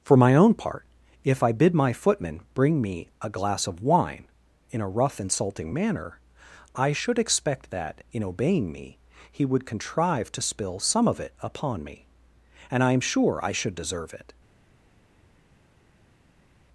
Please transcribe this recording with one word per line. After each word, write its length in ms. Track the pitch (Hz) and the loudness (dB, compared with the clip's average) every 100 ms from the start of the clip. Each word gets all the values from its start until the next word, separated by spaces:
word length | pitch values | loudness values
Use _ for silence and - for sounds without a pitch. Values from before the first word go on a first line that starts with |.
For 140 | - 135 | 6 8
my 180 | 123 | 8
own 200 | 139 220 | 8 8
part, 320 | 196 - - - _ _ _ | 6 -2 -8 -14 _ _ _
if 200 | 139 131 | -2 2
I 80 | 120 | 2
bid 240 | 113 170 | 4 4
my 180 | 170 135 | 4 2
footman 480 | 117 - - 85 78 - | 2 0 0 -4 -10 -8
bring 260 | - 139 160 | 0 2 2
me 300 | 104 87 - _ | -2 -4 -12 _
a 80 | 107 | -10
glass 380 | 101 101 95 - | -4 -2 -2 -4
of 140 | 85 | -4
wine, 460 | 120 170 90 67 - _ _ _ _ | 2 2 2 -6 -18 _ _ _ _
in 100 | 110 | -6
a 80 | 101 | -4
rough 300 | 101 139 - | 0 0 -2
insulting 560 | 98 - 101 - 82 | -4 -2 -4 -4 -6
manner, 480 | 135 220 180 85 - _ _ - - - | -4 -4 -4 -8 -16 _ _ -20 -20 -14
I 180 | - 139 | -2 -2
should 260 | 147 - 120 | 0 -2 -2
expect 520 | 113 - 151 131 - | 0 -2 -2 -4 -6
that, 320 | 92 80 - - | -8 -8 -12 -12
in 100 | 113 | -8
obeying 480 | 101 90 135 190 92 | -6 -2 0 0 -2
me, 300 | 71 67 - _ - - | -8 -16 -20 _ -20 -20
he 140 | - | -4
would 220 | 139 131 - | 0 0 -2
contrive 640 | 107 - - 175 143 98 | -10 -4 -2 0 -2 -4
to 80 | - | -6
spill 380 | - - 98 92 | -8 -6 -8 -4
some 300 | - 226 220 | -2 2 2
of 100 | 98 | 0
it 160 | 73 _ | -8 _
upon 420 | 113 - 143 98 | -12 -6 -6 -6
me: 240 | 71 73 _ _ _ _ _ - - | -10 -16 _ _ _ _ _ -20 -4
and 100 | 123 | 2
I 120 | 127 | 4
am 80 | 127 | 2
sure 400 | - 262 220 80 | 0 0 0 0
I 80 | 90 | -4
should 240 | 98 117 | -4 -6
deserve 380 | 87 82 90 80 | -6 -8 -8 -8
it. 220 | - - _ _ _ _ _ _ _ _ _ _ _ _ _ _ _ _ _ _ _ _ _ _ _ _ | -14 -20 _ _ _ _ _ _ _ _ _ _ _ _ _ _ _ _ _ _ _ _ _ _ _ _